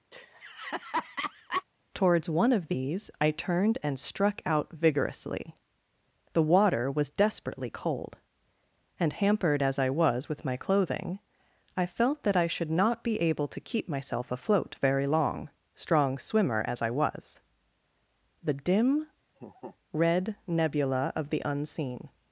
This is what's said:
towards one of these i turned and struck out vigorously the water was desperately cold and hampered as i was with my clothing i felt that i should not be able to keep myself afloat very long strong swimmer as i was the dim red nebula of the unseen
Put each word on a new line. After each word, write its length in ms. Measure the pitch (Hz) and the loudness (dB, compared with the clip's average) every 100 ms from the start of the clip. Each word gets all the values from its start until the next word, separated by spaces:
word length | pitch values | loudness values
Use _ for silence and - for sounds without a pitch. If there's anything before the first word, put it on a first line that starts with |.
| _ - - - - - - - - - - - - - _ 349 - _ _ | _ -20 -20 -20 -20 -14 -10 -10 -4 -6 -4 -8 -8 -10 _ -6 -6 _ _
towards 360 | - 185 170 156 | 2 4 4 2
one 240 | 156 240 | 2 4
of 140 | 226 160 | 2 0
these 440 | 131 131 180 - _ | -2 -2 -4 -6 _
i 120 | 156 | 0
turned 480 | 151 - 175 208 220 | 0 -2 2 2 0
and 160 | 147 135 | -2 -4
struck 420 | - - 202 208 | -6 0 0 0
out 260 | - 156 - | -2 0 -2
vigorously 840 | 147 160 143 113 - - - - - _ _ _ _ _ _ _ | 2 2 4 -2 -4 -8 -8 -8 -18 _ _ _ _ _ _ _
the 100 | 170 | 0
water 480 | 156 180 208 127 127 | 4 6 4 2 0
was 200 | 147 147 | 0 -2
desperately 580 | - 208 - - - 127 | 2 0 2 -8 -6 -8
cold 480 | - 170 131 - - _ _ _ _ _ _ _ _ | -4 -4 -2 -6 -14 _ _ _ _ _ _ _ _
and 140 | 160 | -2
hampered 480 | - 196 214 165 143 | 2 2 2 2 2
as 160 | 139 135 | 0 0
i 120 | 131 | 0
was 400 | 143 156 120 - | 2 2 0 -4
with 160 | 147 | -6
my 120 | 139 127 | -4 -4
clothing 640 | - 196 185 - - 190 _ _ _ _ _ | 0 0 2 -2 -6 -8 _ _ _ _ _
i 100 | - | -4
felt 380 | 180 - 240 302 | -4 0 0 0
that 140 | - 185 | 0 2
i 100 | 170 | 0
should 240 | - 156 | -2 -2
not 320 | 160 214 240 | 2 2 0
be 160 | 240 220 | -2 0
able 260 | 165 151 147 | 0 0 -2
to 120 | - | -6
keep 280 | - 226 - | -4 -4 -2
myself 420 | 139 - 123 123 | -6 -4 -6 -4
afloat 460 | 127 - 202 - - | -6 2 0 0 0
very 260 | 135 135 139 | 2 2 2
long 420 | 156 131 - 151 _ _ | 2 0 -2 -10 _ _
strong 440 | - - 160 139 135 | -18 2 2 4 -2
swimmer 460 | - 220 165 110 - | -2 0 2 0 -2
as 140 | 123 | -2
i 100 | 117 | -2
was 500 | 123 151 - - - _ _ _ _ _ _ _ _ _ _ | 0 -2 -4 -16 -20 _ _ _ _ _ _ _ _ _ _
the 120 | 160 | -4
dim 520 | 139 - 196 247 294 302 _ _ _ - - - _ _ | -2 0 2 4 0 -2 _ _ _ -20 -14 -16 _ _
red 440 | 156 165 175 190 202 - | 0 2 2 -2 -8 -4
nebula 600 | 165 160 147 135 131 143 160 | 0 0 0 0 0 0 -4
of 140 | 147 | -2
the 120 | 147 | -2
unseen 680 | 147 143 147 - 131 123 143 _ _ | -2 -4 -4 -6 -6 -6 -12 _ _